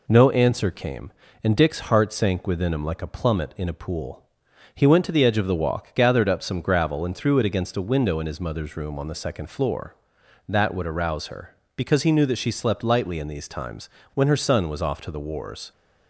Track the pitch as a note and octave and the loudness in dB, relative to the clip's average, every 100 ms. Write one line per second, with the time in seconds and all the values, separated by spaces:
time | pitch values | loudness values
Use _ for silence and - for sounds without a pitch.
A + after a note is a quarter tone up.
0 | - A2+ C3 B2 B2 A#2+ F#2+ - D#2+ B1+ | 6 6 8 6 2 2 -2 -4 -10 -8
1 | - _ _ _ A2 G#2+ D#3 - - A2 | -12 _ _ _ 0 4 4 2 2 2
2 | G#2+ - G#2 F2+ - E2+ F2 D#2+ D2+ E2 | 2 0 0 0 -2 -2 0 -2 -4 -6
3 | F2 - B2 G2+ - - F2+ E2 - E2+ | -10 -2 0 0 -2 -6 -6 -6 -8 -6
4 | C2 - _ _ _ _ - - C#3 E3+ | -8 -14 _ _ _ _ -20 2 6 6
5 | F3+ D#3+ B2 G#2+ F#2+ E2+ D2 - - - | 4 2 4 2 0 0 0 -4 -6 2
6 | B2 B2 G2 F2+ - F#2 E2 F2+ D#2 D2 | 4 4 2 0 -2 -6 0 2 2 -2
7 | F2 F2+ C#3+ C#3 G#2 F#2+ F2+ - F#2+ C3+ | -6 -2 0 2 2 -2 -4 -6 -2 0
8 | A2+ D#2+ D#2+ D2+ F2 D#2 D2+ - D2+ C#2+ | 2 0 -4 -4 -6 -4 -8 -8 -8 -8
9 | D2 D#2 E2 - D2+ - C3 B1+ - _ | -8 -8 -10 -10 -12 -4 -4 -4 -10 _
10 | _ _ _ _ - G#2 G#2 F#2 E2+ D#2+ | _ _ _ _ -2 0 0 -2 -4 -4
11 | E2+ D#2 - G1+ F2 _ _ - B2+ D3 | -2 -4 -8 -14 -16 _ _ -10 0 2
12 | E3 D#3 C#3 A#2 A#2+ - A#2 G2+ A2+ A#2+ | 4 4 2 0 -2 -2 -2 -2 0 0
13 | F2+ E2 D2+ D2 - - B1 G#1 - _ | 0 -6 -6 -10 -10 -10 -10 -12 -18 _
14 | _ - C#3 D3 - A#2+ E2 D2+ D#2 C#2+ | _ 0 2 2 2 0 0 -2 -4 -4
15 | - D2+ D2 D#2 G1+ G#1+ - _ _ _ | -8 -8 -8 -8 -10 -14 -18 _ _ _